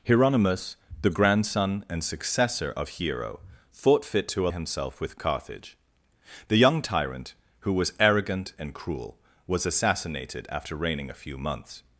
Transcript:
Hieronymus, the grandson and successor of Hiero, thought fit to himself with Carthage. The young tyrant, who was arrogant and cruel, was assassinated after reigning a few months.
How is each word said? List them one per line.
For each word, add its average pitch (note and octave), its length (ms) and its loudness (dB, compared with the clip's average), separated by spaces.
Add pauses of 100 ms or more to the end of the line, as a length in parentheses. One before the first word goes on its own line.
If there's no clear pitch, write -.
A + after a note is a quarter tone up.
Hieronymus, A#2 680 4 (260)
the G2+ 80 4
grandson G2+ 760 2
and E2 140 -4
successor - 720 -2
of - 220 -6
Hiero, B1 440 -4 (300)
thought C#3+ 320 4
fit - 260 -2
to F#2 180 0
himself D#2+ 520 -6
with - 180 -6
Carthage. - 580 -6 (720)
The G#2+ 80 2
young C3+ 240 6
tyrant, C2 540 -4 (260)
who G2+ 120 -2
was F#2 280 0
arrogant G#2 580 2
and C#2+ 160 -8
cruel, C2 440 -8 (280)
was F2+ 200 0
assassinated D#2+ 840 -2
after D2+ 260 -8
reigning D2 340 -4
a C2 40 -12
few C#2 220 -12
months. C2+ 460 -8 (180)